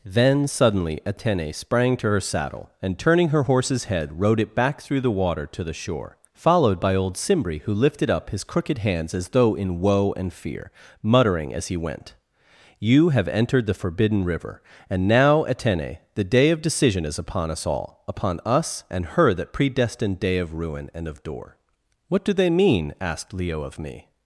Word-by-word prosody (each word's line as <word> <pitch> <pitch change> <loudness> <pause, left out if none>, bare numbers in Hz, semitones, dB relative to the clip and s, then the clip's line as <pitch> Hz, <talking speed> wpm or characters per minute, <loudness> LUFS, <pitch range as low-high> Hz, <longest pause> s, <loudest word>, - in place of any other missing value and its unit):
Then 135 +8 +3
suddenly 90 - +1
Atene 85 -8 -3
sprang 125 +1 +1
to 110 - -3
her 105 -2 +1
saddle, - - -5
and 95 -1 -4
turning 170 - +4
her 150 0 +2
horse's 130 -1 +1
head 80 -5 -4
rode 110 +3 +3
it 110 0 -2
back 130 +4 0
through 140 -2 -2
the 130 -1 +1
water 90 -7 -2
to - - -8
the - - -7
shore, - - -9 0.2
followed 165 - +3
by 95 0 +1
old 95 -1 -2
Simbri, 90 - 0
who 105 - -4
lifted 140 +8 +1
up - - -1
his 105 -4 -5
crooked 165 -6 -3
hands 85 -7 -2
as 90 -1 -5
though 120 0 +4
in 95 -4 -4
woe 100 +1 +2
and 90 -1 -6
fear, - - -11 0.3
muttering 95 - +3
as - - -6
he 90 - -4
went 80 -5 -8 0.6
"You 135 +11 +5
have 130 -7 +2
entered 120 +2 +1
the 105 - 0
forbidden 100 +3 0
river 85 -3 -6 0.3
and 95 -1 -1
now, 140 +7 +6
Atene, 115 - -2 0.2
the 105 - -1
day 125 +10 +5
of 165 -1 0
decision 130 - +2
is 75 - -6
upon 80 -1 -5
us 80 - -6
all - - -5
upon - - -4
us - - 0
and 90 0 -5
her 80 - +3
that - - -8
predestined 120 -8 -1
day 90 -2 0
of 85 -3 -6
ruin 75 -4 -7
and 85 0 -10
of 75 - -12
door." - - -13 0.5
"What 195 +2 -1
do 205 - +2
they 190 -2 +3
mean?" 165 - +3
asked - - -6
Leo 85 -4 -4
of 70 -1 -10
me. 75 -6 -12
105 Hz, 195 wpm, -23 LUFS, 85-130 Hz, 0.6 s, now